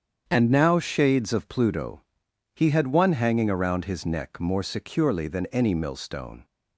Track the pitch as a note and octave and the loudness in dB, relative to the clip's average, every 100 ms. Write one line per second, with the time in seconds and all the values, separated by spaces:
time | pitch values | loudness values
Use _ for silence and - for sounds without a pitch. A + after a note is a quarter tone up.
0 | _ _ _ B2 A#2 C3+ E3 F3 - - | _ _ _ 2 4 4 4 2 0 0
1 | C#3 C3+ A2 G#2+ - - A2+ E2 B1 G#1 | 2 2 0 -4 -4 0 0 0 -6 -10
2 | _ _ _ _ _ _ D#3+ D#3 C3 D3+ | _ _ _ _ _ _ 2 2 2 2
3 | F#3+ C#3 A#2 A#2 G#2+ F#2 F#2 F2+ F2 F2+ | 2 2 2 2 2 0 0 -2 -4 -4
4 | F2 E2 C2 - F2 F#2+ F#2 A2 - - | -2 -4 -6 -6 -2 -2 -4 -8 -6 -2
5 | D3+ F2+ D#2 F2+ F2+ B2 A#2 E2+ D#2 C2+ | 0 0 -4 -6 -4 0 0 0 -2 -8
6 | - C#2 A#1+ A1+ - _ _ | -10 -10 -10 -14 -20 _ _